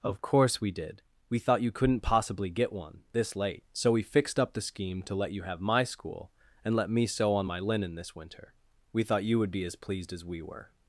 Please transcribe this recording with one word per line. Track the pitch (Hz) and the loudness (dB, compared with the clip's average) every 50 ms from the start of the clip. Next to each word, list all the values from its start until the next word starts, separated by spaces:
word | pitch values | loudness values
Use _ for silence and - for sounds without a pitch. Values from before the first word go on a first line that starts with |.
| - | -2
"Of | - 101 - | -4 -4 -4
course | - - - 139 135 120 - - | -2 4 6 6 6 6 4 0
we | 110 101 | -2 -4
did! | 90 87 80 78 - - _ _ _ _ _ _ | -2 -4 -8 -8 -10 -16 _ _ _ _ _ _
We | 120 | -2
thought | 117 - - 123 104 | 0 4 4 4 4
you | 120 117 | 2 -2
couldn't | 107 - 131 131 131 110 | 0 2 2 2 2 2
possibly | - - 113 113 107 - 110 95 101 92 | 2 4 4 4 4 2 -4 -4 -4 -4
get | 87 110 120 - - | 0 0 0 0 -2
one, | 98 80 76 - - - _ | -8 -10 -10 -14 -20 -20 _
this | - 117 110 - - | -2 -2 -2 0 -2
late, | 98 101 98 87 - _ _ | -2 -2 -2 -4 -6 _ _
so | _ - - 120 | _ 2 4 4
we | 117 113 | 4 4
fixed | 101 - - 147 143 - - - | 2 4 2 2 2 4 0 0
up | 127 - - | 0 0 -2
the | 110 | -8
scheme | - - _ - 98 92 92 95 98 | -8 -6 _ -6 -6 -4 -4 -6 -6
to | - 101 | -4 -2
let | 95 101 80 | -2 -2 -2
you | 98 98 90 | -4 -6 -6
have | 95 90 85 | -6 -6 -4
my | 95 104 113 123 127 | 0 2 2 2 2
school, | - - - - 95 85 87 92 - _ _ _ - _ _ _ | 0 -4 -10 -10 -12 -10 -10 -14 -16 _ _ _ -20 _ _ _
and | 110 113 | 0 0
let | 113 101 92 | 0 0 2
me | 113 117 120 | 2 2 2
sew | 107 - - 110 104 104 | 2 0 0 2 4 4
on | 101 95 | 2 2
my | 95 87 90 | 0 -4 -4
linen | 95 104 110 107 101 87 82 | -2 0 0 0 -2 -4 -6
this | 85 85 - - | -10 -12 -12 -14
winter. | 82 80 - - - - - _ _ _ _ _ _ _ _ - | -14 -14 -14 -16 -18 -20 -20 _ _ _ _ _ _ _ _ -2
We | 113 110 | -2 2
thought | - 110 101 98 | 2 2 0 2
you | 110 117 113 | 2 2 2
would | 107 95 | 2 0
be | 87 98 92 | 0 -4 -4
as | 87 - | -4 -8
pleased | - - - 98 95 87 - 92 | -10 -6 -6 -6 -6 -4 -8 -10
as | 85 82 | -10 -8
we | 87 87 82 | -8 -8 -8
were." | 78 - - - - - _ _ _ | -8 -10 -12 -14 -16 -18 _ _ _